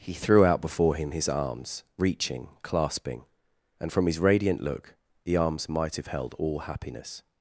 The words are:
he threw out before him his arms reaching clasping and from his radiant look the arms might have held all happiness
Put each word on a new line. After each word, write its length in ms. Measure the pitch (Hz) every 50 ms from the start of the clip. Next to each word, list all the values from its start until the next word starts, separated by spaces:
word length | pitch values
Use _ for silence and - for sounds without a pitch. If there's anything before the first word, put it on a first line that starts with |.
| -
he 100 | - -
threw 300 | - - - 107 104 95
out 180 | 90 85 -
before 340 | - 80 - - 85 80 73
him 160 | 78 78 71
his 180 | 78 82 76
arms 560 | 80 69 73 71 65 60 60 - - - - _ _ _
reaching 540 | - 95 95 - _ - - 69 62 64 - - _
clasping 600 | - - - 85 78 71 - - _ 69 60 60 - _ _ _ _ _ _ _ _ _ _ _
and 120 | - 82
from 140 | - 101 90
his 140 | 85 80 80
radiant 420 | 87 98 101 104 101 98 87 -
look 340 | - 73 71 - - - - _ _ _ _ _ _
the 120 | 87 87
arms 320 | 85 82 80 78 76 - -
might 260 | 78 80 80 80 -
have 140 | - - -
held 260 | - 71 65 62 -
all 220 | - 82 78 76 71
happiness 640 | - - 73 - - 76 60 58 60 - - - _ _ _ _